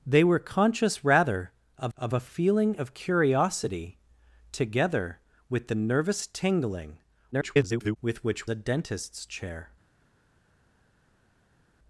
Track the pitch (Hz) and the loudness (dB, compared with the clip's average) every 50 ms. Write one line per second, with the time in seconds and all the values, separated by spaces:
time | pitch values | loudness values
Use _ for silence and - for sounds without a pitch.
0 | _ 135 131 151 170 175 175 156 - - - 190 202 226 226 - 226 202 - - | _ 4 4 6 6 6 4 2 0 -2 2 2 2 4 4 2 0 -2 -2 0
1 | - 139 139 160 175 139 101 92 90 - _ _ _ _ _ - 127 123 - - | 4 6 6 6 6 4 0 -4 -4 -8 _ _ _ _ _ -8 -8 -8 -6 -6
2 | 127 113 123 123 - - - - 170 190 202 214 214 214 208 151 139 127 _ - | -4 -2 -2 -2 -4 -6 -6 0 2 2 4 4 2 2 0 -2 -6 -8 _ -10
3 | - - 180 175 160 135 131 135 160 185 180 - - 123 98 85 82 87 - _ | -4 0 2 4 4 4 4 4 2 0 -2 -4 -6 -4 -4 -6 -8 -10 -14 _
4 | _ _ _ _ _ _ _ _ - - - - 135 107 107 127 156 180 165 117 | _ _ _ _ _ _ _ _ -20 -16 -4 -4 -4 -2 0 0 0 2 0 -2
5 | 90 82 85 _ _ _ _ _ _ _ 123 117 - - 117 107 107 110 123 139 | -2 -4 -8 _ _ _ _ _ _ _ -4 -4 -2 -2 -2 -2 0 2 2 2
6 | 160 190 202 - - - - - - 185 190 175 131 107 95 90 78 76 78 - | 2 0 -2 -4 -6 -10 -8 -4 0 0 2 0 0 -2 -4 -8 -10 -14 -18 -20
7 | _ _ _ _ _ _ - 135 139 - - 147 127 92 113 120 107 107 110 _ | _ _ _ _ _ _ -4 -4 -4 2 2 0 2 2 -4 -2 -2 -4 -4 _
8 | - 117 113 - - 113 104 - - - 113 110 104 - 123 151 170 - 107 87 | -4 -4 -4 -2 -2 -4 -4 -2 -4 -6 -6 -4 -4 -4 -4 -4 -4 -6 -8 -8
9 | - - - - - _ - - - 90 82 80 80 - _ _ _ _ _ _ | -8 -12 -14 -18 -16 _ -12 -12 -10 -10 -10 -12 -14 -18 _ _ _ _ _ _
10 | _ _ _ _ _ _ _ _ _ _ _ _ _ _ _ _ _ _ _ _ | _ _ _ _ _ _ _ _ _ _ _ _ _ _ _ _ _ _ _ _
11 | _ _ _ _ _ _ _ _ _ _ _ _ _ _ _ _ _ | _ _ _ _ _ _ _ _ _ _ _ _ _ _ _ _ _